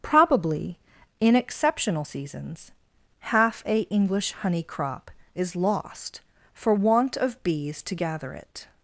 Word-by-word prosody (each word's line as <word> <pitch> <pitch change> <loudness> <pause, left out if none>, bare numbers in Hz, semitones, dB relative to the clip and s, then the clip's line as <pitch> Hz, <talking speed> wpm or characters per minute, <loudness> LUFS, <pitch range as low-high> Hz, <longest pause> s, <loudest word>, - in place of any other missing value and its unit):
Probably, 190 - +4 0.4
in 225 +2 +6
exceptional 250 - 0
seasons, 140 - -11 0.5
half 225 -1 +2
a 215 0 +2
English 200 -1 +1
honey 175 -5 -2
crop 140 -5 -7 0.2
is 180 0 -4
lost 190 +4 -3 0.3
for 220 -2 +1
want 225 +5 +3
of 255 0 -2
bees 150 -3 -3
to 190 - -5
gather 160 -6 -5
it. - - -15
195 Hz, 120 wpm, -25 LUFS, 160-225 Hz, 0.5 s, in